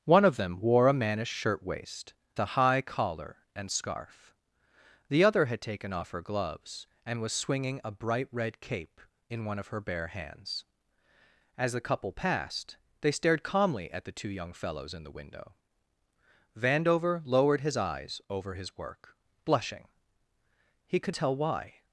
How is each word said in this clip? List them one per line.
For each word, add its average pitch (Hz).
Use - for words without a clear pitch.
One 185
of 151
them 92
wore 120
a 139
mannish 107
shirtwaist, -
a 104
high 131
collar 85
and 98
scarf. -
The 156
other 208
had 120
taken 104
off 87
her 87
gloves 92
and 117
was 110
swinging 135
a 110
bright 117
red 113
cape -
in 113
one 104
of 101
her 110
bare 87
hands. 80
As 127
the 120
couple 110
passed -
they 151
stared 165
calmly 147
at 87
the 95
two -
young 90
fellows 78
in 82
the 73
window; -
Vandover 165
lowered 135
his 139
eyes 80
over 95
his 90
work, -
blushing, -
he 180
could 175
tell 135
why. 139